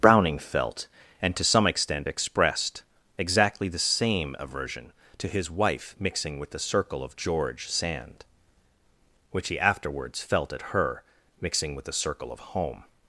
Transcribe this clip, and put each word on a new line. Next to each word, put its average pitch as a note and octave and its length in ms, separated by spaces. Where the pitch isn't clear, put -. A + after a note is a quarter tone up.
Browning F#2+ 380
felt, - 480
and F#2 140
to - 80
some G#2+ 240
extent D2+ 420
expressed, - 760
exactly G2+ 500
the E2+ 120
same F#2 600
aversion C2 540
to - 100
his F#2 240
wife F2 480
mixing E2 400
with C#2+ 120
the - 80
circle E2 440
of C2+ 140
George D2+ 520
Sand - 560
which F#2+ 180
he D#2+ 100
afterwards C#2+ 640
felt D2+ 300
at - 200
her D2+ 300
mixing D#2 340
with C2+ 100
the C#2+ 80
circle B1+ 400
of - 80
Home. - 460